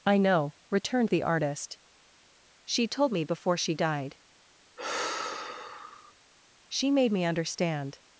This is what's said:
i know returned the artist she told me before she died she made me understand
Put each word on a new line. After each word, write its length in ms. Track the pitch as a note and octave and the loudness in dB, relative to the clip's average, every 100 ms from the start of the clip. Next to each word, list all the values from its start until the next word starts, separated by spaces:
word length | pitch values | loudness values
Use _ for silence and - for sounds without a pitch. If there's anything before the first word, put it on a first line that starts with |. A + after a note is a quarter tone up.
i 120 | - G3+ | 4 4
know 380 | G3 F3 D3 - _ | 6 4 2 -6 _
returned 380 | G3 - B3+ A3+ | -2 0 0 2
the 160 | F3 | 2
artist 540 | - E3 D3 C#3+ - - _ _ _ _ _ _ _ _ | 2 2 0 -4 -10 -14 _ _ _ _ _ _ _ _
she 220 | - - A#3 | -4 0 0
told 280 | - C#4+ | 0 0
me 120 | F#3+ | 0
before 320 | D3+ F3 F#3 F3 | -2 -2 0 0
she 180 | - | -2
died 440 | D#3 E3 D3 C#3 - _ _ _ _ _ - - - - - - - - - - - - - - - _ _ _ _ _ | 0 0 0 -6 -12 _ _ _ _ _ -12 -6 -4 -4 -6 -6 -8 -10 -14 -16 -16 -18 -20 -20 -20 _ _ _ _ _
she 240 | - C4+ | -4 2
made 220 | C#4 B3+ | 4 4
me 100 | G3 | 2
understand 760 | E3+ E3+ D#3+ - E3+ D3+ C#3 - _ | 2 0 -2 -2 0 0 -6 -10 _